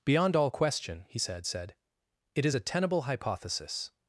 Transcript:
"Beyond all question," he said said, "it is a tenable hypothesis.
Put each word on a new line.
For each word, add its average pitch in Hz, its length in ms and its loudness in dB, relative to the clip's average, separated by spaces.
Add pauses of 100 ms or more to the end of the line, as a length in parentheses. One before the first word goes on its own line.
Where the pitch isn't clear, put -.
"Beyond 170 320 4
all 147 140 6
question," 127 640 -2
he 117 100 -8
said 87 260 -6
said, 90 300 -6 (600)
"it 143 100 2
is 139 100 2
a 131 60 2
tenable 175 440 0
hypothesis. - 920 -4 (160)